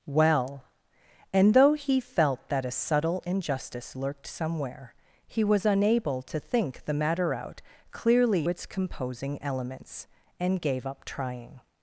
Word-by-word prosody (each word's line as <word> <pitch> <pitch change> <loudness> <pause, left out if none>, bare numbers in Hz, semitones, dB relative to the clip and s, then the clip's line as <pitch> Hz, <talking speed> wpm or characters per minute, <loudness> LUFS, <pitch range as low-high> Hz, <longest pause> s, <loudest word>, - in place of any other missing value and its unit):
"Well" 140 -3 +2 0.7
And 195 +2 +7
though 275 +4 +9
he 280 -3 +1
felt 165 - 0
that 135 -2 -1
a 125 - -4
subtle 165 +7 0
injustice 140 -10 -4
lurked 140 +1 -6
somewhere, 145 -6 -5 0.3
he 220 - 0
was 210 -1 +3
unable 205 - +2
to 155 +4 -5
think 195 - -2
the 150 - -2
matter 165 +4 +1
out - - -9 0.3
clearly 230 -8 +3
its 175 0 -3
composing 135 -7 -5
elements, 130 -2 -6 0.3
and 180 +1 0
gave 135 -4 -2
up 135 0 -8
trying. 125 0 -7
155 Hz, 135 wpm, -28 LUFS, 135-195 Hz, 0.7 s, though